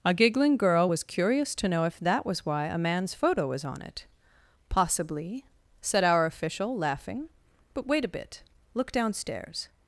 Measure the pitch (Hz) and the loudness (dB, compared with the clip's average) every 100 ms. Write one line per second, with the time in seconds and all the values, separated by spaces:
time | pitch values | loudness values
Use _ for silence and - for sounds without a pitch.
0 | 180 180 233 240 294 277 190 170 180 165 | 0 4 4 6 4 4 4 4 4 0
1 | - - 185 269 285 - 196 165 165 - | -4 -2 2 2 -2 -2 -2 0 -2 0
2 | 175 208 - 175 160 147 156 170 170 175 | 0 0 -2 -6 -4 -2 -2 -2 -2 -2
3 | 185 - 320 349 139 131 143 - - - | -4 0 0 0 -2 -4 -6 -10 -14 -16
4 | - _ _ _ _ _ _ 190 175 - | -18 _ _ _ _ _ _ 2 2 0
5 | 160 147 165 254 _ _ _ _ - 202 | -4 -6 -8 -10 _ _ _ _ 0 2
6 | 180 170 160 - 160 - 208 247 151 139 | 4 4 2 0 -6 -4 -4 -2 -2 -4
7 | - 240 320 _ _ _ _ - 262 302 | -6 -10 -10 _ _ _ _ -10 0 0
8 | 233 - - - - _ _ 233 254 254 | 0 -6 -12 -18 -20 _ _ -4 -2 0
9 | 226 196 - - - - - _ | -2 -2 -8 -8 -10 -12 -14 _